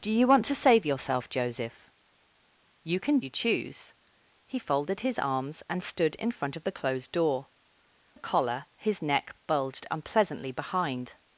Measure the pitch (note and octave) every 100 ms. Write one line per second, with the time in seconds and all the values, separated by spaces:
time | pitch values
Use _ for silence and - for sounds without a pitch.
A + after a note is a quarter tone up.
0 | G#3+ A3 B3 C4+ - C#4 C#4 A3+ D3+ C3+
1 | - B2+ - C3 B2 A#2+ A#2 - - _
2 | _ _ _ _ _ _ _ _ D#3+ F3+
3 | - D4 C3+ - A#3 F#3+ B2+ - - -
4 | _ _ _ _ _ B3+ - C#3+ D3 G3
5 | C4 B3 C#3 C3+ C3+ D#3 - F3+ - -
6 | D#3+ - A#3 - C#3 D#3+ E3+ - C3+ C3
7 | - F3 D#3+ C3 - _ _ _ _ _
8 | _ - - F3 B2 B2 - _ A3 G3+
9 | D3+ C#3+ - - - D3+ C3+ - - D#3
10 | - A3 G3+ C#3 C3+ C3 D3+ F#3 E3 B2+
11 | B2 - _